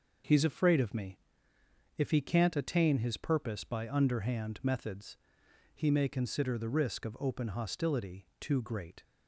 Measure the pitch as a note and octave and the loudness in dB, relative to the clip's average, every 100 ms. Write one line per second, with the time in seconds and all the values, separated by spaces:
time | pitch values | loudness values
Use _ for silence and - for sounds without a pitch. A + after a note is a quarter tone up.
0 | _ _ - D3+ D3+ - F3+ D#3+ A#2 A2+ | _ _ 2 4 4 2 4 4 2 -2
1 | F#2+ F#2+ _ _ _ _ _ _ _ - | -6 -12 _ _ _ _ _ _ _ -4
2 | C#3+ D3+ - E3+ F3 D3+ - F3 E3 C3+ | 2 2 2 4 4 2 -2 2 4 4
3 | A#2 - - D#3 A#2+ G#2+ - A2+ A2 C#3+ | 0 -4 0 0 0 -6 -6 -6 -2 2
4 | C#3 A#2+ G#2 A#2+ A2 G#2+ C3 C3 A2 G2 | 2 2 -2 -2 -4 -4 -2 -2 -4 -8
5 | - - _ _ _ _ _ _ D#3 C#3+ | -12 -20 _ _ _ _ _ _ 0 2
6 | C#3 C3+ B2 - B2+ A#2+ A2+ D3 B2+ - | 2 -2 -2 -2 -2 -2 -2 0 -2 -2
7 | A2 A2 C#3 - A#2+ G2+ G#2+ - E3 C#3 | -8 -4 -4 -2 -4 -4 -6 -2 -2 -2
8 | G2 F#2 - _ - C#3 A2+ A2 E2+ - | -4 -12 -16 _ -2 -2 0 -6 -6 -14
9 | _ _ | _ _